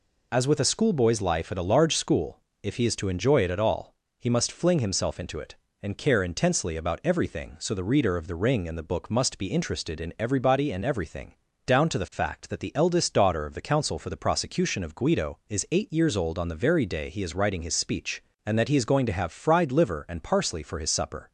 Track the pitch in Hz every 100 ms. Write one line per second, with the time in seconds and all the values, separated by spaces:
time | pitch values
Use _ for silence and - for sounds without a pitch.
0 | _ _ _ 123 127 147 131 - 226 160
1 | 113 113 95 82 - 90 90 127 160 131
2 | - 107 69 - _ _ 101 - 120 -
3 | 98 90 113 143 87 90 107 - - _
4 | _ _ 120 120 - - 170 175 107 92
5 | 82 - 85 78 - - _ _ 101 -
6 | 151 113 90 85 175 170 90 80 82 82
7 | - 175 104 82 65 76 - 98 92 147
8 | 117 87 85 85 110 127 85 82 78 87
9 | - 110 131 - 95 147 - 87 - 78
10 | 85 - 117 135 131 135 143 92 107 123
11 | 80 67 52 _ _ _ - 127 160 117
12 | 85 - 80 - - 101 95 - 175 170
13 | - 120 98 82 73 76 - 151 - 80
14 | - 82 104 82 - - 180 113 82 -
15 | 135 139 76 73 _ 104 - 170 - 160
16 | 165 104 82 82 85 80 120 175 101 82
17 | 71 107 90 92 104 92 82 - - 90
18 | - - _ _ - 110 113 143 110 139
19 | 120 87 95 - - 165 160 131 139 78
20 | - 85 - 196 - 85 76 82 76 -
21 | 78 69 -